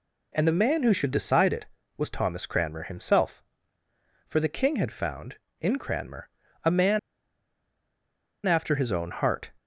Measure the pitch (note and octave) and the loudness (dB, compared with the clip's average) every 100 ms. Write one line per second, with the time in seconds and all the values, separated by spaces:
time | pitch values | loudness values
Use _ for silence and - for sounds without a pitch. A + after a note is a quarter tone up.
0 | _ _ _ - D#3 E3+ A3+ D#4+ A#3+ G3+ | _ _ _ 0 2 4 2 4 2 2
1 | C3+ A#2 - C#3+ F#3+ D#2 - - _ - | 2 -2 2 4 4 0 -8 -20 _ -6
2 | - - G2+ E2+ - - D#2+ D#2+ - F2 | -4 -2 -2 -2 -4 -2 -2 -6 -8 -8
3 | - G3 - - _ _ _ _ _ _ | 2 2 2 -6 _ _ _ _ _ _
4 | _ _ _ D#3 D3+ - C4+ C#4+ A#2+ - | _ _ _ -2 -2 0 0 0 -4 -2
5 | E2 C#2 F2+ - _ _ F3 C4 - D2+ | -6 -6 -12 -16 _ _ -2 -2 -2 -6
6 | D2 C#2 - _ _ _ E3 F3+ F#3 G#3+ | -6 -12 -16 _ _ _ 0 2 2 0
7 | _ _ _ _ _ _ _ _ _ _ | _ _ _ _ _ _ _ _ _ _
8 | _ _ _ _ G3 E3 - C3+ A#2+ F2+ | _ _ _ _ 0 0 2 0 2 0
9 | E2+ - C3 E2+ - _ | -2 -2 0 -2 -8 _